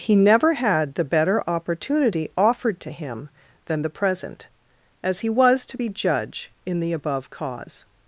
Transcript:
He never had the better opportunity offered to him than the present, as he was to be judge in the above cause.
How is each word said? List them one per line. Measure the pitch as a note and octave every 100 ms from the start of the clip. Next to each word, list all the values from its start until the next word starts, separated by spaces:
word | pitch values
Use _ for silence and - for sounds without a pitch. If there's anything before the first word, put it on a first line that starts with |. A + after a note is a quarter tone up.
He | -
never | G#3 G3 A3+ D#4
had | C4+ B3 D#3+ D3
the | C#3
better | C#3+ E3 D#3+ G#3 -
opportunity | E3+ E3+ E3+ - D4+ C4+ E3+ D#3+
offered | - G#3 B3 A#3 F#3
to | -
him | C#3+ C#3+ A#2 C#3+ _ _ _
than | - D#3
the | D3+
present, | - G3 F#3 - - - _ _ _ _ _
as | F#3 F#3
he | A3+
was | A3+ B3+ B3+ -
to |
be | B3 A#3
judge | F#3+ F#3 C3+ A2+ - - _
in | - F3
the | E3+
above | D#3+ D3+ C#3 -
cause. | - C#3+ B2 - - - _